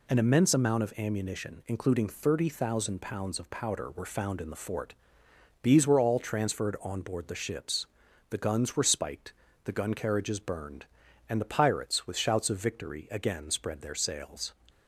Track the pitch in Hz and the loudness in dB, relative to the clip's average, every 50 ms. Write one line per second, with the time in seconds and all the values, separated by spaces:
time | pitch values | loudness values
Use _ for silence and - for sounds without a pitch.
0 | _ - 131 120 113 120 131 160 185 - - 135 123 113 113 113 110 101 - - | _ 2 4 4 6 6 6 6 6 6 4 4 4 2 2 2 0 -2 -2 -4
1 | 107 107 107 101 95 92 90 - - - - - - - 117 110 - 135 127 120 | -2 -2 -2 -2 -4 -4 -6 -8 -10 -12 -12 -12 -6 -6 -6 0 2 4 4 4
2 | 107 101 - - - 147 156 156 165 165 - - 131 113 113 113 107 - 98 90 | 2 0 -4 0 2 2 2 2 0 -2 0 -2 -2 0 0 -2 -2 -2 -6 -6
3 | - - 107 101 98 95 82 - 87 _ - - 120 113 98 - 64 64 71 90 | -6 -8 -6 -4 -4 -4 -6 -6 -8 _ -10 -6 -4 -4 -4 -4 -6 -10 -8 -10
4 | 90 - - 110 101 101 95 85 82 78 76 - - - 92 76 64 - - _ | -10 -6 -4 -4 -2 -2 -4 -4 -6 -8 -10 -10 -8 -6 -6 -6 -6 -8 -14 _
5 | _ _ _ _ _ _ - - - _ _ _ - 117 135 156 139 143 143 135 | _ _ _ _ _ _ -20 -20 -20 _ _ _ 4 6 6 8 8 8 6 6
6 | 120 120 120 123 - - - 107 110 107 - - 110 104 98 - - 95 98 98 | 6 4 2 0 0 -2 -2 0 0 -2 -2 -2 -2 -2 -2 -4 -8 -6 -6 -6
7 | 90 - 92 87 85 - 87 - - - 90 76 - - - - - _ _ _ | -6 -6 -8 -8 -6 -8 -8 -8 -6 -6 -6 -8 -6 -4 -4 -4 -4 _ _ _
8 | _ _ _ _ _ _ - 104 - 107 107 117 127 - - 147 135 - - - | _ _ _ _ _ _ -6 0 0 2 2 2 0 0 0 2 4 4 2 2
9 | - 76 69 - _ - - _ _ _ _ _ _ - 98 - 98 107 107 - | 0 -6 -6 -10 _ -20 -20 _ _ _ _ _ _ -4 -2 -2 0 0 -2 0
10 | - 110 104 104 101 - 107 98 - - 90 82 76 73 71 67 - _ _ - | 0 0 0 0 0 -2 -4 -4 -2 -4 -4 -4 -6 -10 -12 -14 -16 _ _ -20
11 | - - - _ _ - 113 110 104 - - - 151 139 98 67 62 _ - - | -20 -20 -20 _ _ -4 -2 -2 -2 0 4 6 6 6 6 2 -2 _ -4 -4
12 | - - 90 - - - 110 110 - - 107 92 95 117 - - - 80 73 76 | -4 -4 -4 -2 2 2 2 2 2 0 -2 0 -2 -4 -4 -4 -10 -10 -10 -10
13 | 78 - 101 104 - 110 92 78 73 78 - - - - 78 71 73 73 73 - | -10 -8 -10 -2 -2 -2 -2 -2 -4 -4 -6 -4 -4 -8 -8 -8 -10 -10 -4 -4
14 | - - 80 73 69 - - - - - - _ _ - _ _ _ | -4 -4 -4 -8 -10 -14 -10 -12 -12 -12 -12 _ _ -20 _ _ _